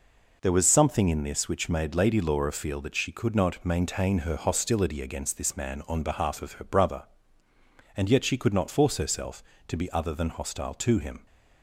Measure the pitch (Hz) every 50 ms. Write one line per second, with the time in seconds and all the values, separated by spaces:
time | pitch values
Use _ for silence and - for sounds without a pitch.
0 | _ _ _ _ _ _ _ _ - 98 87 92 90 - - 151 151 139 - 120
1 | 101 87 80 78 73 71 73 - - - 82 - - - 87 78 80 76 - 87
2 | 95 117 113 107 87 78 76 73 71 73 - - - 78 71 71 71 73 - -
3 | - - - - - 117 107 107 95 87 - - - 90 85 87 90 82 - -
4 | 92 92 98 92 73 85 78 71 - 95 - - - - 117 104 95 78 76 69
5 | 65 65 - 69 71 - - - 73 - - - 69 65 67 71 - - 82 80
6 | 71 78 - - 85 73 67 - 78 71 - - - - - 98 95 80 67 65
7 | - _ _ _ _ _ _ _ _ _ _ _ _ _ _ - _ _ _ -
8 | 98 98 127 131 - - 139 123 - 110 98 95 80 - - - 151 139 - -
9 | 78 - - - 67 64 - - - _ _ _ _ - - 82 90 - - 85
10 | 82 82 78 76 82 80 - - - - - - 71 65 - _ - 120 117 95
11 | 67 65 62 - - _ _ _ _ _ _ _